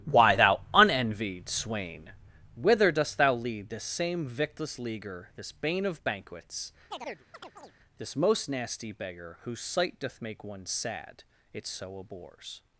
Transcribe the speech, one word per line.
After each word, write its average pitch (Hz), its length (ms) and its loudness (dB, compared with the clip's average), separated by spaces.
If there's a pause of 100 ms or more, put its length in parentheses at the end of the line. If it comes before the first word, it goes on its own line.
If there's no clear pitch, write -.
Why, 113 300 8
thou 98 280 8 (120)
unenvied 110 760 4
swain, 90 640 -6 (440)
Whither 190 340 6
dost 151 280 -2
thou 139 160 6
lead 113 340 -6
this 110 160 -10
same 175 420 -4
victless 143 520 -6
leaguer, 104 580 -8
This - 160 -12
bane 185 340 -2
of 175 160 -6
banquets, - 720 -8 (1200)
this - 180 -10
most 190 340 2
nasty 117 440 -6
beggar, 87 500 -12
Whose 120 180 -8
sight - 380 -2
doth - 220 -10
make 110 220 -10
one 98 240 -12
sad, - 560 -6 (300)
it - 140 -10
so 95 320 -10
abhors? 92 640 -16 (180)